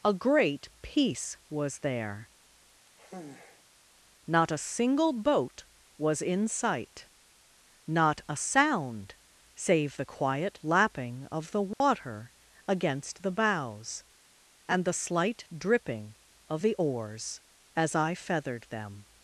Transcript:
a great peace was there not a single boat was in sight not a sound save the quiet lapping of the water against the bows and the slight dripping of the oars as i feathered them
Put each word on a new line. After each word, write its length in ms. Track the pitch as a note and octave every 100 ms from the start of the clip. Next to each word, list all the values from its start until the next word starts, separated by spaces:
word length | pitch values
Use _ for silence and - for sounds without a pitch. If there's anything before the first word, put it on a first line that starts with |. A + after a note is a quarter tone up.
a 120 | G#3
great 540 | F#3+ B3 D4+ F3+ C#3+ - -
peace 560 | - D4+ B3+ A#2+ - - -
was 320 | D3+ D3 -
there 500 | D3 B2 G#2+ G#2 A#2 - _ _ _ _ _ _ - F#3+ D3+ C3+ - - _ _ _ _ _ _ -
not 240 | E3 E3
a 80 | D3+
single 540 | - - A#3+ C#4 D#4+
boat 520 | B3 B3 B3 B2+ - - _ _ -
was 240 | D#3 D#3
in 280 | D#3 F3+ A3
sight 580 | - A3+ D3 - - - _ _ _ _ _ _ _ -
not 340 | E3 D#3 D3+ -
a 80 | D3
sound 760 | - C4+ D4 A#3 C3 A2 G2 - _ _ _
save 440 | - - E3 C#3+ -
the 100 | C3+
quiet 520 | - C3+ C3+ F#3 -
lapping 680 | D#3 F3 A3 - B2 B2 C#3
of 220 | D#3+ D#3+
the 100 | G#3+
water 680 | G3 A3 C#4 A#3+ B2+ G#2+ A#2 _ _ - -
against 560 | F#3+ E3+ C#3 - -
the 100 | G3
bows 720 | F3+ A3 F3+ B2+ G#2+ A2 - - _ _ _ _ _ -
and 160 | F3+ F3+
the 80 |
slight 500 | E3 - F3 F#3+ A#3+ - D#3+
dripping 580 | F#3 A#3 - A2 G#2+ - _ _ _
of 160 | D#3
the 120 | G#3 C#3+
oars 640 | D#3+ B2 A2 A2 - - _ _ _
as 220 | - D#3+ D#3+
i 180 | D#3
feathered 520 | F3 - E3+ C#3 A#2+ -
them 360 | A2+ G#2 G2+ G2+ -